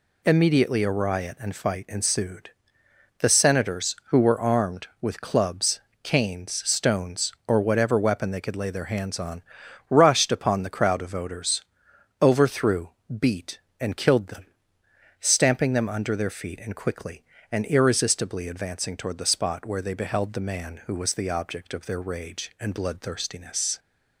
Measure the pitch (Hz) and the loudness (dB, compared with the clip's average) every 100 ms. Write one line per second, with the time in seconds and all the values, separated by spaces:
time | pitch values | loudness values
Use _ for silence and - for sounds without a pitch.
0 | _ _ - 160 165 147 - 120 101 98 | _ _ 2 4 6 4 4 2 0 0
1 | 98 95 87 - 107 - 107 92 95 101 | 0 0 -4 -8 -8 -4 -4 -4 -6 -4
2 | - - 92 90 - _ _ _ _ _ | -2 -2 -4 -8 -20 _ _ _ _ _
3 | _ _ 123 - 151 139 101 90 - - | _ _ 4 6 6 4 0 -4 -6 -8
4 | _ 139 117 113 117 117 98 90 - _ | _ 6 6 4 2 2 0 -4 -14 _
5 | 113 - - 123 92 92 - - _ _ | -6 -6 0 0 0 -2 -4 -4 _ _
6 | - 147 104 90 90 - - - 131 101 | -2 0 0 -6 -8 -6 -2 0 0 0
7 | 90 87 - _ - 113 101 107 113 117 | -4 -6 -8 _ 0 2 2 2 2 2
8 | 107 104 98 95 98 98 98 92 85 104 | 2 0 -4 -4 -6 -6 -6 -6 -6 -4
9 | 95 - 85 85 _ - - - _ 135 | -4 -6 -8 -8 _ -20 -20 -20 _ 8
10 | 165 131 - 117 113 98 92 - 101 92 | 8 6 0 0 0 0 -2 0 2 2
11 | 90 95 87 90 87 - _ _ _ _ | -4 -8 -8 -8 -4 -6 _ _ _ _
12 | _ _ 143 127 139 - 117 90 85 _ | _ _ 4 6 4 4 0 0 -4 _
13 | _ 113 135 92 - - _ _ 117 - | _ 0 0 0 -8 -16 _ _ -6 0
14 | - 127 98 - - _ _ _ _ _ | 4 4 2 -16 -18 _ _ _ _ _
15 | _ _ - - 135 120 139 127 110 107 | _ _ 0 4 4 4 2 0 0 -4
16 | 107 104 101 - 87 90 113 95 - - | -2 -2 -4 -6 -10 -10 -10 -6 -6 -6
17 | - 85 _ - _ 110 104 143 131 117 | -12 -14 _ -20 _ -4 2 4 4 4
18 | 117 - 101 95 87 87 95 90 - 87 | 0 -2 -4 -6 -8 -6 -8 -6 -8 -6
19 | 98 85 87 - 92 82 113 98 95 92 | -8 -4 -2 0 -2 -4 -6 -4 -4 -6
20 | 101 107 101 104 98 92 85 85 - 92 | -2 -2 -2 -4 -4 -6 -8 -12 -8 -4
21 | 90 - 92 85 85 - - 85 - 92 | -4 -4 -2 -2 -4 -12 -10 -12 -6 -6
22 | 92 87 82 87 - _ 113 98 92 87 | -6 -8 -8 -12 -14 _ -6 -4 -4 -4
23 | - 85 - 90 87 - - - _ _ | -10 -8 -8 -10 -8 -6 -4 -6 _ _
24 | _ _ | _ _